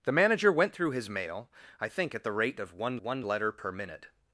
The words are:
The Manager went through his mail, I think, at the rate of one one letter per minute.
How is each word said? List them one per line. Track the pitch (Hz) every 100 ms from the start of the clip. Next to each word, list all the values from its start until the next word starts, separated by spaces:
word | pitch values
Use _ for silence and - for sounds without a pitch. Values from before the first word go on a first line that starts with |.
The | -
Manager | 147 208 226 208
went | 160 196
through | - 170
his | 127 104
mail, | 98 85 92 120 - - -
I | 110
think, | - 170
at | 113
the | 113
rate | 104 117 -
of | 95
one | 87 117 123
one | 104 131
letter | 107 104 107
per | - 98
minute. | 92 95 78 - _ _